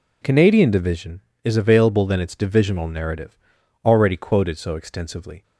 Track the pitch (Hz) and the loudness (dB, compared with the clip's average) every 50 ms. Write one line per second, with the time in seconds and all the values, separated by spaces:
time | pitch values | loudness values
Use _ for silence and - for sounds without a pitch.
0 | _ _ _ _ - - 135 143 165 208 214 220 185 120 101 95 87 90 87 85 | _ _ _ _ -4 0 2 4 4 6 6 4 4 4 2 0 -2 -2 -4 -6
1 | - 85 85 95 _ _ _ _ _ 117 110 110 98 113 110 113 113 113 104 107 | -8 -16 -18 -18 _ _ _ _ _ -2 -2 0 2 4 4 4 4 4 2 0
2 | 98 95 98 92 87 87 - _ 104 95 95 110 104 98 98 87 82 82 82 80 | 0 0 -2 -2 -2 -6 -6 _ -6 0 0 0 0 0 -4 -6 -6 -8 -8 -8
3 | 80 80 80 - - - _ _ _ _ _ _ _ _ _ _ _ 113 113 110 | -8 -8 -8 -10 -12 -18 _ _ _ _ _ _ _ _ _ _ _ 2 4 4
4 | 107 98 92 - - - 113 101 95 87 78 - - 95 80 80 - - - 92 | 4 0 0 -4 -4 -2 0 0 0 -2 -6 -8 -8 -10 -10 -10 -10 -12 -12 -12
5 | 85 82 - 90 85 - 80 95 _ _ _ | -12 -10 -12 -14 -14 -16 -20 -20 _ _ _